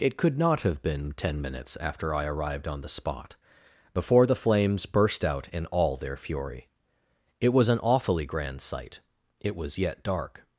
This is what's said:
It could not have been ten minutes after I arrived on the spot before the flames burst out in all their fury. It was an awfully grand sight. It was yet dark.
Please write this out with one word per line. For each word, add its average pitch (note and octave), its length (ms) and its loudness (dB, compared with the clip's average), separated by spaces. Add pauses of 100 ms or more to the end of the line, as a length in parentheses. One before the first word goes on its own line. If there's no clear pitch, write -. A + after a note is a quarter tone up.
It C3+ 160 0
could D3 220 2
not E3 220 2
have E2 200 0
been D2 320 -2
ten D2 280 -4
minutes C2 360 -8
after D#2 380 -4
I D2 100 -2
arrived D2 420 -4
on D2 140 -6
the C#2 80 -10
spot - 460 -6 (580)
before B2 320 6
the B2 100 2
flames G2+ 520 2
burst G#2 360 2
out C#2+ 260 -2
in E2 180 -6
all D#2+ 280 2
their C2+ 220 -8
fury. C#2 520 -8 (680)
It - 100 4
was B2 200 6
an A#2 140 4
awfully G2 420 2
grand C#2 380 -6
sight. - 380 -8 (380)
It G2+ 160 -4
was D#2+ 220 -4
yet F#2 260 -2
dark. - 440 -6 (140)